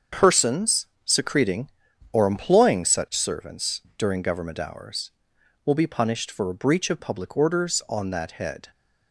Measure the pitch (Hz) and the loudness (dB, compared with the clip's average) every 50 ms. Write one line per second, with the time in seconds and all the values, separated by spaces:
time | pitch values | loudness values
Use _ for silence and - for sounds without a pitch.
0 | _ _ - - - 185 - - - 117 123 170 214 220 - - - _ _ _ | _ _ 2 6 6 6 6 6 2 2 0 -2 0 0 -2 -2 -4 _ _ _
1 | _ - - - - - - 147 123 98 90 104 135 - _ _ _ _ _ _ | _ -2 -2 -2 -2 0 0 0 2 2 0 -4 -6 -10 _ _ _ _ _ _
2 | - - - 113 104 98 101 98 - - 175 208 247 226 123 92 85 - - - | -20 -2 2 4 4 4 2 0 2 4 6 6 8 6 4 2 0 0 0 0
3 | 80 _ - - - 101 - - - 82 87 90 - - - - _ _ _ - | 0 _ -4 -4 -4 -4 -4 -6 -8 -14 -12 -8 -6 -6 -6 -8 _ _ _ -4
4 | 113 101 95 92 90 98 87 87 85 82 80 - 82 78 - - - 104 - - | -2 -2 -2 0 -2 -2 -2 -2 -4 -8 -6 -8 -8 -8 -10 -14 -16 -10 -10 -10
5 | - - _ _ _ _ _ _ _ _ _ _ _ 147 143 151 165 156 - - | -10 -10 _ _ _ _ _ _ _ _ _ _ _ 0 0 0 0 -2 0 0
6 | 117 110 117 - - - - - 104 92 92 101 - 131 156 180 - - 180 - | 0 0 0 -2 -4 -10 -6 -4 -4 -4 -4 0 2 2 2 2 0 -4 -4 -6
7 | - - 107 95 90 - - 135 147 165 175 175 175 175 - - - - 117 107 | -4 -6 -6 -6 -6 -6 0 0 0 2 2 -2 -2 -2 -4 -6 -4 -4 -6 -4
8 | 98 95 95 85 80 - - - 98 80 69 - - - _ _ _ _ _ _ | -4 -2 -4 -4 -4 -6 -8 -6 -6 -6 -6 -8 -16 -20 _ _ _ _ _ _
9 | _ _ | _ _